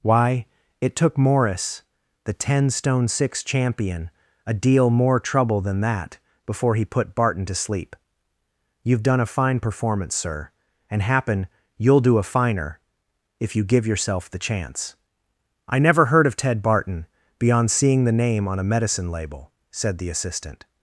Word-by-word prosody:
"Why, 120 +1 +2 0.3
it 130 - -2
took 160 -2 +2
Morris, 135 -8 +1 0.4
the - - -5
ten 140 0 +1
stone 125 -1 0
six 130 +5 -1
champion, 110 -10 -3 0.4
a 115 - -2
deal 125 +3 +4
more 125 +2 +3
trouble 115 -6 0
than 100 0 -3
that 110 -5 -4 0.3
before 115 +2 -1
he 110 0 0
put 95 0 -4
Barton 115 -5 0
to 95 - -7
sleep. 95 -2 -5 0.9
You've 120 -2 +1
done 130 -2 +3
a 115 - 0
fine 130 +2 0
performance, 110 -5 -3
sir, 75 -2 -5 0.4
and 105 -1 -2
happen 110 -5 0 0.3
you'll 135 +5 +5
do 125 -2 +5
a 105 - +2
finer, 95 - -2 0.6
if 110 -1 -5
you 105 -1 0
give 120 +1 +2
yourself 100 -3 -2
the 95 - -9
chance." 95 - -5 0.7
"I 130 - 0
never 165 +1 +6
heard 160 -1 +6
of 130 - -2
Ted 120 -6 -1
Barton, 95 -6 -1 0.3
beyond 120 -1 +3
seeing 130 +3 +4
the 115 - +2
name 115 -3 +1
on 95 0 -4
a 95 +1 -3
medicine 105 -6 -1
label," 75 -3 -11 0.2
said 100 -6 -4
the 90 -1 -7
assistant. 85 - -6
115 Hz, 160 wpm, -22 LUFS, 95-125 Hz, 0.9 s, never